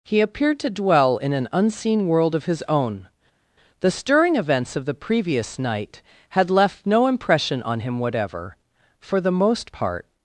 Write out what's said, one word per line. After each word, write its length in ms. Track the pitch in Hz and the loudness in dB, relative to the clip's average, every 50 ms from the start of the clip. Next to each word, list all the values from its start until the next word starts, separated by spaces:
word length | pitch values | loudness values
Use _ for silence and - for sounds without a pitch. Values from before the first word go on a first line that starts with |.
| _ | _
He 160 | - 214 214 | 0 2 2
appeared 400 | 214 214 - - 285 302 302 285 | 2 2 0 0 0 0 0 -2
to 100 | - 269 | -4 -6
dwell 460 | 190 208 196 196 170 147 135 131 127 | -4 -2 2 4 6 6 6 4 2
in 140 | 107 135 139 | 0 0 -2
an 160 | 143 135 127 113 - | -2 -2 -4 -2 0
unseen 540 | 175 208 220 214 - - 226 220 214 196 | 0 0 0 0 -2 -2 0 0 0 2
world 260 | 175 160 160 165 160 156 | 2 2 2 2 2 0
of 120 | 156 - | -2 -2
his 180 | - 170 151 - | -4 -4 -4 -2
own; 400 | - 151 147 131 113 104 95 92 _ _ _ _ _ _ _ _ _ _ _ _ _ _ _ | 0 0 0 0 -2 -4 -8 -12 _ _ _ _ _ _ _ _ _ _ _ _ _ _ _
the 100 | - 185 | -2 -2
stirring 460 | - - - - 277 302 330 359 330 | -2 -2 -2 2 2 4 4 4 2
events 400 | 254 165 143 139 127 123 - - | 0 0 0 0 0 0 -4 -6
of 80 | 147 131 | -6 -4
the 80 | 147 | -6
previous 680 | 139 _ - - 226 233 196 175 147 120 107 - - - | -8 _ -4 -2 -2 0 0 0 -2 -2 -2 -4 -6 -6
night 440 | 131 123 110 104 107 _ - - _ _ _ _ _ _ | -4 -4 -4 -4 -6 _ -14 -20 _ _ _ _ _ _
had 200 | - 190 185 175 | 0 0 2 4
left 360 | 190 190 196 190 - - _ | 4 4 2 2 0 -6 _
no 200 | 202 208 226 254 | 0 2 2 2
impression 560 | 262 262 247 - - 170 147 - - 147 127 | 2 0 -2 0 0 0 2 2 -4 -4 -4
on 180 | - 113 117 113 | -4 -4 -6 -4
him 180 | 110 127 123 123 | -4 -6 -4 -4
whatever. 600 | 120 120 117 117 104 95 - 85 87 98 - _ _ _ _ _ _ _ _ _ | -4 -2 -2 -2 -4 -4 -6 -10 -12 -12 -16 _ _ _ _ _ _ _ _ _
For 220 | - - 196 190 | -8 -2 -2 0
the 100 | 175 185 | 0 0
most 400 | 180 185 190 214 240 - - - | 0 2 2 2 0 -2 -6 -16
part 360 | - - 113 92 87 85 - _ _ _ | -8 -4 -4 -4 -4 -6 -10 _ _ _